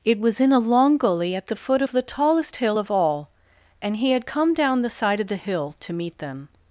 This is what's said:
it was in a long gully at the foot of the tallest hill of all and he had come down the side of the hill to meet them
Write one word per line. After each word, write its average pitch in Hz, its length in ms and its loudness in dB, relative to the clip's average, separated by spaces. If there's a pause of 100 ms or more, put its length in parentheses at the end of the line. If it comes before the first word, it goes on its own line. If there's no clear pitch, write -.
it 220 160 2
was 226 220 0
in 269 100 4
a 262 80 6
long 254 380 4
gully 180 380 0
at 190 100 -8
the 220 100 -4
foot 262 280 0
of 269 100 -2
the 247 180 -2
tallest 311 480 0
hill 214 220 0
of 208 140 -4
all 156 400 0 (500)
and 208 160 -4
he 254 140 0
had 247 160 0
come 320 260 0
down 269 300 0
the 240 140 -4
side 208 240 0
of 202 80 -4
the 196 140 -6
hill 156 380 -4
to - 140 -10
meet 170 240 -8
them 139 300 -12 (220)